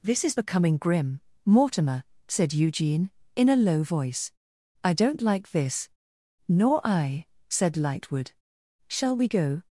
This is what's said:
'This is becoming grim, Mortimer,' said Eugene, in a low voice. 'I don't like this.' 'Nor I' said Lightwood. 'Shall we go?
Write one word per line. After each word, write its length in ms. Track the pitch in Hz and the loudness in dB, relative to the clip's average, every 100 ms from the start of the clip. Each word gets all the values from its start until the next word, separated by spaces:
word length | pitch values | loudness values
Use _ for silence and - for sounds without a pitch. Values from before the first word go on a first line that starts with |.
'This 220 | 196 247 | -2 -2
is 100 | 320 | -2
becoming 440 | 247 208 185 170 151 | -2 -2 0 2 2
grim, 440 | 175 170 135 139 - - | 0 0 -2 -6 -14 -6
Mortimer,' 600 | - 220 277 - 147 131 - - - | 4 4 4 0 -2 -4 -10 -20 -8
said 240 | - 160 | -2 0
Eugene, 580 | 151 160 - 156 151 185 _ - | 2 0 0 -2 0 -2 _ -10
in 140 | - 254 | 0 2
a 80 | 269 | 4
low 260 | 208 156 | 2 2
voice. 480 | 151 160 131 127 - _ _ _ _ _ | 0 -2 -4 -6 -12 _ _ _ _ _
'I 100 | 185 | -2
don't 280 | 170 233 302 | 2 0 0
like 280 | 226 196 202 | -2 -2 -2
this.' 380 | 170 135 - - _ _ _ _ _ - | -4 -2 -6 -12 _ _ _ _ _ 0
'Nor 340 | 175 233 302 | 2 4 2
I' 400 | 240 180 143 139 - - _ | 0 0 0 -4 -10 -20 _
said 280 | - 180 156 | -2 0 0
Lightwood. 560 | 147 135 - 135 131 _ _ _ _ _ _ | -2 -4 -6 -6 -6 _ _ _ _ _ _
'Shall 300 | - 262 247 | -4 -2 0
we 100 | |
go? 380 | 247 208 147 147 _ | 0 0 0 -4 _